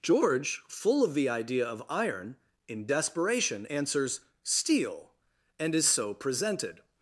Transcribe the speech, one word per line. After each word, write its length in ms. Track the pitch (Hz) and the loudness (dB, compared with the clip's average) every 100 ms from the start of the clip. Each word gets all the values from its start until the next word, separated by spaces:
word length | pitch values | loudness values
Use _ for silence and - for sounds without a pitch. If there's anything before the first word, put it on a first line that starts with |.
George, 600 | - 214 180 131 147 - - | 4 4 6 2 -2 -8 -12
full 360 | - 202 285 | -2 2 4
of 100 | 214 | 4
the 160 | 147 135 | 2 0
idea 340 | 117 113 127 | 0 0 0
of 200 | 117 110 - | 0 -4 -4
iron, 500 | 165 220 98 98 131 _ _ - | -2 -2 -4 -8 -14 _ _ -12
in 200 | 110 107 | -10 -2
desperation 800 | 143 156 170 180 240 - 104 | 0 0 -2 0 0 0 -4
answers 560 | 104 143 147 147 135 - _ _ | -4 -4 0 0 -2 -4 _ _
"Steel," 680 | - - - 294 120 78 - _ _ _ _ _ | -2 -2 2 2 2 -6 -14 _ _ _ _ _
and 160 | 160 | 0
is 140 | 160 156 | 2 2
so 260 | - 107 | 2 -2
presented. 680 | 101 135 127 214 196 95 82 _ _ | -4 -4 -2 -2 -2 -6 -10 _ _